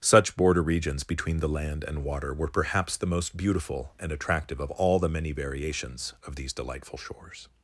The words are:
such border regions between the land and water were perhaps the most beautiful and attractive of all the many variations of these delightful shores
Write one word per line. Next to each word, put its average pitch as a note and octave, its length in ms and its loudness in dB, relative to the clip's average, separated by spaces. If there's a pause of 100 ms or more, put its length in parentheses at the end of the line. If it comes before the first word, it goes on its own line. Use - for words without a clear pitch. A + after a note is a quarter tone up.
such - 320 8
border F2+ 280 6
regions D#2+ 400 0
between E2 380 -2
the D#2 80 0
land D2+ 340 -2
and D2 200 -4
water C#2+ 300 -4
were D2+ 140 -2
perhaps - 500 0
the - 80 -2
most F2 320 0
beautiful F2 640 0
and E2 120 -4
attractive D#2 460 -2
of C#2+ 120 -4
all F#2 280 4
the E2+ 120 2
many D#2+ 220 -2
variations C#2 800 -6 (120)
of C#2 100 -10
these C2+ 180 -8
delightful B1+ 420 -10
shores - 540 -16 (140)